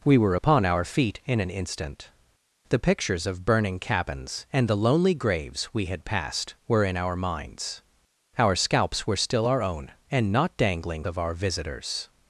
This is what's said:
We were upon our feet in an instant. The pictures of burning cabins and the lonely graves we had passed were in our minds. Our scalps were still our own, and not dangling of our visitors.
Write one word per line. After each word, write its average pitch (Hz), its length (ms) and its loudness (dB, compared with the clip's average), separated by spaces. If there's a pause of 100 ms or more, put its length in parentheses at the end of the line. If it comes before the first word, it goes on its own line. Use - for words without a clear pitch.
We 143 140 8
were 104 180 6
upon 127 320 4
our 87 200 2
feet 120 400 0
in 120 160 0
an 90 100 -2
instant. 87 600 -8 (580)
The 127 100 2
pictures 104 480 0
of 92 180 -6
burning 104 340 2
cabins 78 720 -4
and 127 160 2
the 107 80 2
lonely 156 360 4
graves 87 600 -2
we 104 140 -2
had 87 180 -6
passed - 500 -6 (120)
were 107 180 4
in 92 120 -2
our 90 200 -2
minds. 85 680 -6 (560)
Our 104 160 4
scalps - 520 0
were 101 100 0
still 113 280 0
our 127 160 0
own, 82 300 -4 (180)
and 113 240 0
not 147 240 0
dangling 85 480 -2
of 87 120 -4
our 85 160 -2
visitors. 85 800 -6 (180)